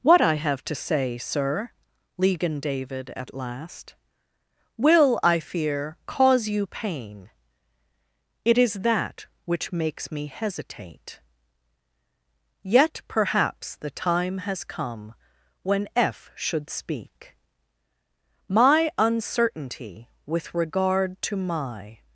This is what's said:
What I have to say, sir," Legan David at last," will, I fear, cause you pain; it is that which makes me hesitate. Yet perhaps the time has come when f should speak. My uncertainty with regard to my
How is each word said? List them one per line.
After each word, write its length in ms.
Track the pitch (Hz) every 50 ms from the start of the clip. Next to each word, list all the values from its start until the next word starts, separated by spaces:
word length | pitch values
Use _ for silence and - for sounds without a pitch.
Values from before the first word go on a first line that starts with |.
| -
What 160 | 262 339 349
I 160 | 240 170 156
have 300 | 151 151 156 143 135 _
to 80 | - 151
say, 460 | - - - 170 143 135 127 120 120
sir," 500 | - - - 147 139 139 147 185 226 - _ _ _ _ _ _ _ _ _
Legan 420 | - 185 196 185 156 180 160 156 143
David 520 | 135 147 139 135 131 127 135 131 131 -
at 240 | - - 127 - -
last," 580 | 135 127 120 120 127 151 175 - - - - - _ _ _ _ _ _ _ _ _ _ _ _ _ _ _ _
will, 420 | - 226 302 339 339 294 269 240 -
I 180 | - 175 170 165
fear, 560 | - - - 170 156 151 143 143 143 151 160 _ _
cause 400 | - - - 262 262 262 254 214
you 180 | 214 208 208 202
pain; 640 | - - - - 208 170 139 117 104 104 101 92 - _ _ _ _ _ _ _ _ _ _ _ _ _ _ _ _ _ _ _ _ _ _ _
it 140 | 233 226
is 240 | 240 247 220 - 196
that 460 | 185 233 226 185 120 92 - - - _ _ _ _
which 260 | - 170 165 - -
makes 400 | - 170 160 160 - - - -
me 140 | 156 147 147
hesitate. 920 | 143 - - 226 208 - - - _ - - 101 85 76 - _ - - - _ _ _ _ _ _ _ _ _ _ _ _ _ _ _ _ _ _ _ _ _ _ _ _ _ _ _ _ _
Yet 400 | 190 202 247 302 320 _ - _
perhaps 680 | - - 226 202 - - 208 160 113 - _ - - -
the 160 | _ - 147
time 480 | _ - - 180 170 175 175 180 190 190
has 240 | - 208 196 - -
come 500 | - - - 147 123 117 110 104 107 110 _ _ _ _ _ _ _ _ _
when 260 | _ 185 196 196 202 - _
f 360 | 233 214 127 107 - - - _
should 380 | - - - - 156 147 -
speak. 680 | - - - - 156 120 - - _ _ - - _ _ _ _ _ _ _ _ _ _ _ _ _ _ _ _ _ _ _ _ _ _ _ _
My 400 | 185 214 240 269 302 320 330 320 -
uncertainty 1120 | - 214 226 233 233 - - - - 233 226 _ 160 143 123 - - 131 104 85 101 117 _ _ _ _
with 300 | - 156 170 - - -
regard 680 | 170 170 160 - 190 190 190 190 190 190 185 185 _
to 140 | - - 202
my 640 | 190 185 180 170 160 139 123 113 104 95 107 110 - _ _ _